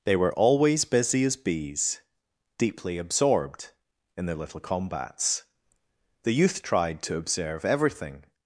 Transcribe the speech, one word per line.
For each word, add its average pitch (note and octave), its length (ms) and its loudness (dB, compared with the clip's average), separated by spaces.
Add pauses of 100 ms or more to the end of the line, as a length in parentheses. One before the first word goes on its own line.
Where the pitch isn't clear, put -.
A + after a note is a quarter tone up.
They G2 120 4
were F2+ 180 2
always D3 500 4
busy C3 420 2
as C3 100 0
bees, D2+ 640 -4 (560)
deeply F#2+ 400 -2
absorbed E2+ 720 0 (460)
in F2+ 80 -4
their E2+ 100 -2
little D#2 240 -10
combats. F2+ 840 -4 (800)
The A#2 80 0
youth E3 300 2
tried E2+ 420 0
to E2 140 -4
observe D#2+ 480 -4
everything. G2 600 -2 (200)